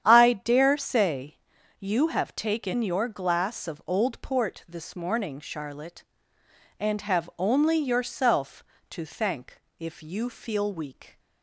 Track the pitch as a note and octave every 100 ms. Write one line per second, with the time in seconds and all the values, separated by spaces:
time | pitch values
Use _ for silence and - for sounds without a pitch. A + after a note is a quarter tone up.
0 | G3+ A#3+ A#3+ A3 - B3 C4+ C#4+ - A#3+
1 | F#3+ C3+ C#3+ _ _ _ _ _ G3 A3
2 | D#4+ A#3+ C#3 - A3 A3+ C#4 B3+ G#3+ F3
3 | A#3 G3+ F3+ E3+ F#3 - - D3 - F#3
4 | B3 - - C4 G#3+ - - E3+ - F3+
5 | E3+ A#3 F#3 C#3 - D#3 D3 C#3+ D#3+ -
6 | _ _ _ _ _ _ _ _ G#3+ G#3
7 | G#3 F3+ D#3+ - G3 C#4 D#4 D#4+ C4+ B3
8 | A#3+ - B3+ D#3+ C#3 - _ _ _ -
9 | D#3 - A3 B2 - - _ _ E3 -
10 | D#3 F#3+ A#3+ - - G#3 G#3 F3 C#3+ -
11 | - _ _ _